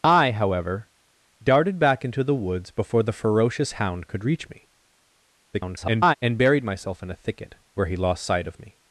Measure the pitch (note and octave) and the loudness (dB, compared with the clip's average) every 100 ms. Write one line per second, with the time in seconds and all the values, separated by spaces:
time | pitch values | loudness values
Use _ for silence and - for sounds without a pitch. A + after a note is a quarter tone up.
0 | D#3+ E3+ C#3 A2 G2+ F2+ F2 F#2+ - _ | 6 4 4 2 0 0 -2 -6 -8 _
1 | _ _ _ _ A#2+ C3+ F3 F#3 D3 C3 | _ _ _ _ 2 4 4 2 2 2
2 | B2+ B2+ C3+ C#3 F#2 F2+ F#2 - G#2 A#2 | -2 -2 0 0 0 -4 -4 -6 0 0
3 | A2 - A2 G#2+ A#2+ - C#3+ - G2+ F2+ | 0 -2 2 4 2 0 -6 -2 -4 -4
4 | F2 G2 A2 D#3+ - - _ _ _ _ | -8 -6 -4 -4 -6 -20 _ _ _ _
5 | _ _ _ _ _ G2+ F#2 F#2 - A2+ | _ _ _ _ _ -8 -6 -6 -2 2
6 | E3+ D3 A#2+ A2+ B2+ C#3+ A2+ F#2+ - F#2 | 2 2 -2 2 4 4 0 -6 -8 -10
7 | F2+ F2 - - - - _ - F2 F2+ | -10 -8 -8 -8 -14 -18 _ -4 -2 0
8 | F#2 F2+ - F2+ E2+ - - _ _ | 0 -2 -2 -2 -2 -12 -20 _ _